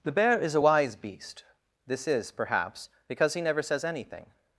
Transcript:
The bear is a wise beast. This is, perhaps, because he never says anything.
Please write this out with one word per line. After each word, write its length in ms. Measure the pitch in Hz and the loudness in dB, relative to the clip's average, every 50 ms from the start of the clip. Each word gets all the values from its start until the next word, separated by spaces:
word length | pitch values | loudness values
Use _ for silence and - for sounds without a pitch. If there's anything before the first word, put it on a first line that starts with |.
| _ | _
The 80 | 156 | -2
bear 280 | 139 196 214 240 240 208 | 0 2 2 4 2 2
is 160 | - 160 147 | 0 0 2
a 60 | 156 | 4
wise 360 | 143 151 156 151 143 123 101 | 6 6 6 6 4 0 -4
beast. 480 | - - 107 95 - - - - - - _ _ _ _ _ _ _ _ | -10 -12 -12 -12 -12 -16 -18 -18 -20 -20 _ _ _ _ _ _ _ _
This 220 | 127 131 131 - | -8 -8 -6 0
is, 240 | 160 147 117 98 - | 0 0 0 0 -4
perhaps, 560 | _ - 113 104 117 95 87 98 - - - - _ _ _ _ | _ -6 -2 0 0 0 0 -2 -8 -14 -18 -18 _ _ _ _
because 240 | 127 - 160 151 - | 0 0 0 0 2
he 80 | 175 | -2
never 200 | 170 160 151 151 | -2 0 -2 -2
says 220 | 143 - 151 139 156 | -2 -2 -4 -2 -2
anything. 440 | 165 165 139 104 - - - - - _ _ _ _ _ | -6 -6 -8 -10 -12 -14 -16 -16 -20 _ _ _ _ _